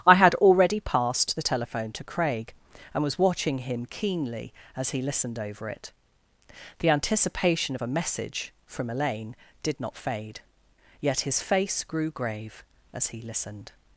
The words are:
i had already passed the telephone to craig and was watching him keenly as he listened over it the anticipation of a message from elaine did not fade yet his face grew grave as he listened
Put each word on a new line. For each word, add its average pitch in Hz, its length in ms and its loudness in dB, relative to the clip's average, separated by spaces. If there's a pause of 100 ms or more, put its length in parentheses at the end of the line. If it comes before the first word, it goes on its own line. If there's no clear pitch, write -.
i 180 100 12
had 185 200 8
already 190 440 6
passed - 580 0
the 160 60 -4
telephone 120 520 -2
to - 100 -12
craig 127 500 -2 (400)
and 143 100 0
was 143 140 -2
watching 175 420 2
him 120 300 -6
keenly 123 640 -4 (220)
as 131 160 -4
he 131 100 -2
listened 127 360 -4
over 107 320 -8
it - 220 -12 (880)
the 165 100 4
anticipation 160 840 2
of 127 80 -4
a 117 60 -2
message - 680 -6 (120)
from 123 240 -6
elaine 117 460 -4 (280)
did 151 160 -2
not 120 180 -8
fade 110 420 -6 (600)
yet 139 220 0
his - 200 -2
face 196 420 0
grew 160 280 -2
grave 110 520 -8 (300)
as 117 140 -4
he 113 140 -10
listened 110 500 -10 (240)